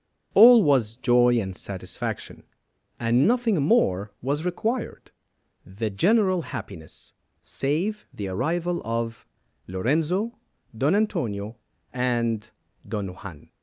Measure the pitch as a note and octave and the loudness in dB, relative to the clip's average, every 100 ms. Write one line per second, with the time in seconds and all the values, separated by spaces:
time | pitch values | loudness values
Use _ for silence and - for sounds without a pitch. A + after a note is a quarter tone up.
0 | _ _ _ - A#3 A#3+ E3 C3+ G#2+ - | _ _ _ 6 8 8 6 2 2 -6
1 | - B2 B2 B2 F#2+ F#2 - F#2 F#2 - | 2 4 4 2 -2 -6 -8 -8 -8 -6
2 | A#2 G#2+ - - - _ _ _ _ _ | -4 -6 -10 -16 -20 _ _ _ _ _
3 | A#2 A#2+ E3 A#3+ A#3+ F#3 D3 A#3 A2+ F2+ | 0 4 4 2 0 0 2 2 2 -2
4 | G#2 _ B2 D3 E3+ F3 A3 B3 E2+ - | -6 _ -4 -2 -2 -2 -2 -2 -6 -12
5 | - _ _ _ _ _ - G2 A2 G2 | -20 _ _ _ _ _ -18 -6 -4 0
6 | F3+ A#3 G3 F#3 C3+ B2+ - F2 D#2 - | 2 4 2 -2 -4 -6 -6 -12 -10 -12
7 | - _ _ _ - - C3+ D3+ G3+ G#3 | -14 _ _ _ -20 -4 0 0 0 -4
8 | _ G#2+ G2 F#2+ C#3+ F3 E3+ F3 - A#2 | _ -6 -4 -2 -2 -2 -2 -4 -2 -2
9 | A#2 A2+ _ _ _ _ - F#2 G#2 D#3 | -2 -6 _ _ _ _ -8 -4 0 0
10 | D3+ F#3+ A#3 _ _ _ _ A2 C#3+ G3+ | 0 -2 -2 _ _ _ _ -2 0 2
11 | G#3+ F3 A#2 G2+ G#2 A#2 _ _ _ C3 | 0 0 -2 -4 -6 -10 _ _ _ -4
12 | B2+ A#2+ A#2 A2 - _ _ _ G#2 G#2+ | 0 2 0 -2 -6 _ _ _ -6 -4
13 | F#2+ F2+ G2 D2+ - _ | -4 -6 -10 -10 -18 _